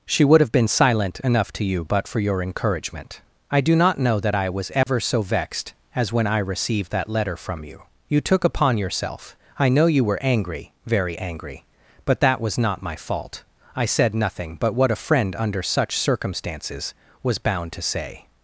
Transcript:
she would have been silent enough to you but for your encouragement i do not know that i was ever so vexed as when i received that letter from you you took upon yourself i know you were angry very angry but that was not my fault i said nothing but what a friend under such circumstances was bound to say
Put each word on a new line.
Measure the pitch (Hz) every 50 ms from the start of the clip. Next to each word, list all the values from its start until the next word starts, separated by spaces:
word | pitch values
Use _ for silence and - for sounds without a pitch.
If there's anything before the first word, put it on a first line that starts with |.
| _
she | - - - 156
would | 139 151 156
have | 143 113
been | - 131 113
silent | 107 - - 143 127 117 107 101 92 - -
enough | - 127 120 113 101 - -
to | - 107
you | 95 95 87 80
but | - 104 101 -
for | - - 117
your | 104 101 98 92
encouragement | 90 92 90 - - 110 92 80 - - - 78 - - - - _ _ _ _ _ _
i | 143 143
do | 131 156 165
not | 165 170 185 175 -
know | 131 123 113 104
that | 95 107 101
i | 101 95 92
was | 90 98 95 -
ever | - 131 131 131 135 120
so | - - - 117
vexed | 101 92 110 92 80 - - - - - - _ _ _ _
as | 131 120 95
when | 110 117 113
i | 104 107
received | 110 98 95 92 - - - 113 104 95 -
that | - 95 - -
letter | 110 113 104 95 85
from | - - - 87 80 78
you | 73 87 - - _ _ _ _
you | _ 147 147
took | - - 190 185 -
upon | 156 - - 151 135 120
yourself | 107 98 92 - - - - - - - - - _ _ _ _ -
i | 143
know | 131 127 143 160 170
you | 156 139 123
were | 104 104 -
angry | - 135 127 110 95 87 82 73 - - _ _ _
very | 110 113 101 92 87 82
angry | - 101 87 82 80 - 73 67 - _ _ _ _ _ _ _ - _
but | - 131 -
that | - 131 131 -
was | 113 107 -
not | - 117 104 95 -
my | 95 87 80
fault | - - - 104 82 - - - - _ _ _ _ _ - -
i | - 120
said | 107 - - 131 110 101
nothing | 110 110 95 - - 87 80 80
but | 78 120 113 101
what | 120 131 123
a | 110
friend | - - - 156 135 107 95 -
under | - 113 110 95 95
such | - - - 135 117 - - -
circumstances | - - 127 - - 101 92 - - - 80 71 - - - - - - - _ _ _ _ _
was | - 127 110
bound | - _ - 98 90 85 82 -
to | -
say | - - - 90 76 65 - - - _ _ _